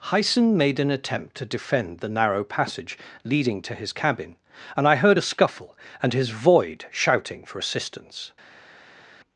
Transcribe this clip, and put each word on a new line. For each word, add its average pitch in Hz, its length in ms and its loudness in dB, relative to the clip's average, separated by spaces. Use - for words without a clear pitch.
Hyson 220 520 2
made 143 220 2
an 143 100 2
attempt 131 480 -6
to 135 80 -8
defend 107 540 -4
the 110 100 -6
narrow 107 340 2
passage - 540 -6
leading 120 380 0
to 113 140 -10
his 104 180 -10
cabin, 120 420 -4
and 143 120 2
I 147 80 6
heard 190 240 6
a 170 40 2
scuffle, - 560 -2
and 127 120 0
his 127 160 0
void 110 640 2
shouting - 540 -2
for - 140 -12
assistance. - 720 -10